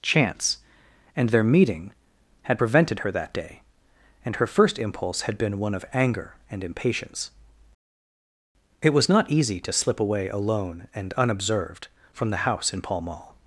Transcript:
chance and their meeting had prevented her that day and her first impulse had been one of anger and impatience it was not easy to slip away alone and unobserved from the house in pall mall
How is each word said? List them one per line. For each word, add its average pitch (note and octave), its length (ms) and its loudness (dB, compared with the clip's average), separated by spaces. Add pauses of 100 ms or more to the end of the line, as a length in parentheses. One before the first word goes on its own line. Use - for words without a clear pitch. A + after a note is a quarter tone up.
chance - 560 0 (580)
and A#2+ 140 0
their A2 140 6
meeting A2 500 4 (500)
had B2+ 160 0
prevented B2+ 440 2
her G2+ 120 -4
that F2 220 -6
day - 300 -10 (600)
and A2+ 120 -4
her A#2+ 100 2
first G3+ 320 4
impulse F#2+ 440 -4
had G#2+ 160 -4
been G2+ 220 -2
one G#2 140 0
of F#2 180 -6
anger B2+ 440 0 (140)
and F#2+ 140 -6
impatience - 680 -4 (1500)
it D3+ 120 4
was D3 160 4
not G3+ 200 4
easy B2 320 0
to - 100 -8
slip - 280 -2
away G2+ 280 0
alone G2+ 680 -2
and G2 200 -8
unobserved G#2 760 -2 (260)
from A2+ 160 -2
the G2 80 -2
house - 340 -2
in F#2 100 -6
pall F2+ 200 -4
mall E2 340 -12 (100)